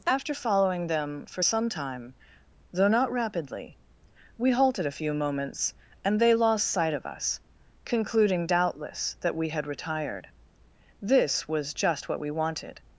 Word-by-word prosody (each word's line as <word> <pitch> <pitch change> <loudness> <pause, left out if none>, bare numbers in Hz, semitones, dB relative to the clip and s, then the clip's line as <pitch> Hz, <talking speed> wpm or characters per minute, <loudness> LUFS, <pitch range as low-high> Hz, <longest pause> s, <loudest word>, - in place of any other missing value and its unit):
After 275 +3 +1
following 195 -9 +1
them 150 -3 -3
for 180 - -4
some 225 +5 +3
time, 130 - -7 0.6
though 190 +2 +4
not 235 +5 +4
rapidly, 215 - -4 0.6
we 255 +2 +3
halted 250 - +3
a 145 - -2
few 150 +1 -3
moments, 140 -2 -1 0.3
and 210 +3 +2
they 235 0 +7
lost 225 -2 +3
sight 165 -4 +1
of 145 - -4
us, - - -2 0.4
concluding 215 -6 +2
doubtless 175 -3 0
that 175 - 0
we 160 0 -2
had 150 -1 -3
retired. 145 - -5 0.7
This 200 - +3
was 155 -1 -2
just 155 -1 -1
what - - -2
we 150 0 -4
wanted. 160 0 -4
175 Hz, 150 wpm, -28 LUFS, 150-225 Hz, 0.7 s, they